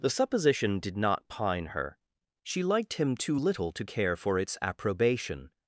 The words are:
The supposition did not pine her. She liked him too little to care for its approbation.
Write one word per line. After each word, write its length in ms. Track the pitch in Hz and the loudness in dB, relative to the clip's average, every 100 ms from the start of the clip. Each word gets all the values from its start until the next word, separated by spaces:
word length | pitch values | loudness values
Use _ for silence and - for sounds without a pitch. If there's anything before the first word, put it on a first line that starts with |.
The 80 | 127 | 0
supposition 680 | - 262 233 151 131 107 98 | 2 2 4 4 4 2 0
did 180 | 101 98 | -2 0
not 320 | 104 98 _ | 2 0 _
pine 400 | - 104 90 78 | -4 0 0 -2
her. 320 | 80 69 - _ _ _ _ | -6 -6 -10 _ _ _ _
She 180 | - 185 | -6 -4
liked 320 | 180 214 214 | 0 0 0
him 220 | - 143 123 | -2 0 0
too 200 | - | -2
little 380 | 147 160 190 85 | 0 0 0 -4
to 140 | - | -4
care 320 | 104 - 95 87 | -6 -2 0 0
for 240 | 101 92 | 0 0
its 180 | 95 - | 0 -4
approbation. 920 | 95 - 110 90 120 123 - 73 67 _ | -4 -2 -4 2 2 2 -4 -10 -12 _